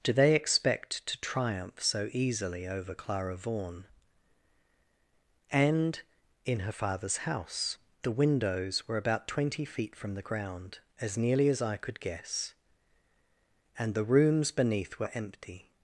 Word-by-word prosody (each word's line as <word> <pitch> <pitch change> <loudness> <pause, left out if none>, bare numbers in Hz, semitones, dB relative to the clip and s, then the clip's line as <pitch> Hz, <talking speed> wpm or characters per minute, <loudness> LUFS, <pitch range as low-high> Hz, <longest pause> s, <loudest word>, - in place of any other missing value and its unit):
Do - - +3
they 140 +3 +8
expect 155 - +3
to - - -2
triumph 105 -8 -3
so 105 -1 +2
easily 110 -8 -1
over 95 0 -6
Clara 95 -3 -4
Vaughan? 95 -3 -6 1.7
And 155 +3 +4 0.5
in 125 -4 0
her 105 +3 -4
father's 95 -3 -2
house? - - -2 0.2
The 125 - 0
windows 105 -9 +2
were 115 - -2
about 110 +1 0
twenty 145 0 -1
feet 120 -8 -6
from 100 -2 -8
the 100 - -7
ground, 95 -3 -7 0.2
as 110 -2 -3
nearly 130 +5 +5
as 135 -2 +1
I 110 -3 -1
could - - -9
guess, - - -4 1.2
and 115 -3 -2
the 110 -1 +1
rooms 150 +4 +6
beneath 110 - 0
were - - -3
empty. 95 -4 -10
110 Hz, 135 wpm, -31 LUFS, 95-135 Hz, 1.7 s, they